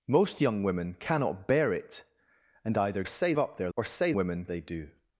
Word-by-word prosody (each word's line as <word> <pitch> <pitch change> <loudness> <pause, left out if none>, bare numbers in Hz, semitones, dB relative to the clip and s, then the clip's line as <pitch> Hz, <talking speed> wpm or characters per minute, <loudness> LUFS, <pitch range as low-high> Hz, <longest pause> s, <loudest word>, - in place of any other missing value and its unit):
Most 195 -5 +3
young 110 -8 +2
women 90 -2 -2
cannot 130 - -2
bear 140 +4 +3
it, 450 -1 -5 0.6
and 110 0 -1
either 100 -1 0
say 175 - +4
up 145 - -1
their 90 - -3
or 120 - -1
say 175 +8 +4
women 90 -2 -2
they 85 -1 -5
do. 80 -2 -10
100 Hz, 185 wpm, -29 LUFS, -, 0.6 s, say